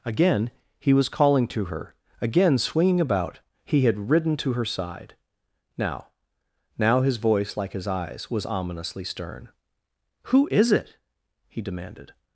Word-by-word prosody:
Again 120 - +2 0.3
he 140 - +4
was 135 -1 +4
calling 145 -5 +4
to 105 -3 -3
her, - - -9 0.3
again, 145 +6 +4
swinging 175 +9 +2
about, 100 - -1 0.2
he 140 -3 +2
had 105 -3 +1
ridden 160 0 +3
to 135 -3 -1
her 120 -1 -2
side. 90 -5 -6 0.6
Now - - -4 0.7
Now 115 +4 +4
his 130 -2 +1
voice 105 -2 +1
like 100 -2 -5
his 95 -2 -6
eyes, 95 -4 -5
was - - -3
ominously 90 0 -5
stern. 90 - -9 0.8
"Who 275 +3 +6
is 220 -2 +4
it?" - - +1 0.5
he - - -8
demanded. 90 -3 -10
115 Hz, 145 wpm, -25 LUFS, 100-145 Hz, 0.8 s, Who